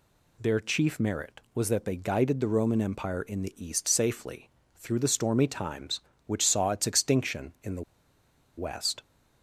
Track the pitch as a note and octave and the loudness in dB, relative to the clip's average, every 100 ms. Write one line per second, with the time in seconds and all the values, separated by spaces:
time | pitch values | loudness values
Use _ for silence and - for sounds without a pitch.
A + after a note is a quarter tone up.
0 | _ _ _ _ A#2 A2 - - D#3 - | _ _ _ _ 0 0 0 0 0 2
1 | A2 E2+ - - _ - G#2 G#2+ - F2+ | 0 0 -6 -14 _ -4 0 0 0 -4
2 | F#2+ G2+ C3 C#3 A#2 A2 A2+ A2+ G#2 G2 | 0 2 2 2 2 4 4 2 2 -2
3 | F#2+ F#2 - G2+ F#2+ - E2+ E2 - - | -4 -4 -4 -6 -6 -8 -6 -4 0 2
4 | A#2 - - - - _ _ _ - A#2 | 2 0 -10 -12 -16 _ _ _ -2 0
5 | C3+ - A2+ A2+ C#3 - F2 C#2 C#2 - | 2 0 2 4 2 0 -8 -8 -8 -10
6 | _ _ - G#2 - G#2 F#2+ G#2 - - | _ _ -6 0 2 2 2 0 0 0
7 | - C3+ - D#2 C2+ _ G#2 F2+ E2+ _ | 4 2 2 -8 -10 _ -8 -8 -8 _
8 | _ _ _ _ _ - E2+ - - - | _ _ _ _ _ -8 -8 -4 -6 -6
9 | _ _ _ _ | _ _ _ _